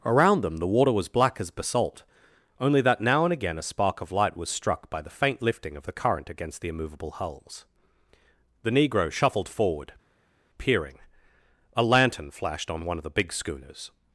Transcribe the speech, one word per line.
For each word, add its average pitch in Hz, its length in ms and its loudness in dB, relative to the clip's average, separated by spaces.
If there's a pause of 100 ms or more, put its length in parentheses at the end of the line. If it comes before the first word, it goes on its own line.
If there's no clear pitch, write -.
Around 151 360 6
them 82 160 -2
the 85 100 0
water 123 240 4
was 101 160 0
black 123 320 2
as 90 120 -6
basalt, - 520 -4 (560)
only 139 220 4
that 123 200 2
now 135 240 4
and 175 80 0
again 85 260 -4
a 78 40 -8
spark - 380 -2
of 92 120 -8
light 98 240 0
was 85 120 -8
struck - 400 -4
by 80 120 -6
the 78 100 -16
faint 135 320 -2
lifting 113 320 -4
of 73 100 -14
the - 80 -10
current 87 360 -2
against 82 320 -10
the 87 80 -6
immovable 80 440 -8
hulls. - 520 -12 (960)
The 113 80 -2
Negro 117 400 2
shuffled 107 380 0
forward, 80 440 -2 (640)
peering. 85 400 -2 (800)
A 117 60 2
lantern 117 480 4
flashed 78 400 -6
on 82 140 -6
one 85 140 -2
of 76 60 -10
the 76 60 -8
big 87 220 -2
schooners. - 580 -10 (240)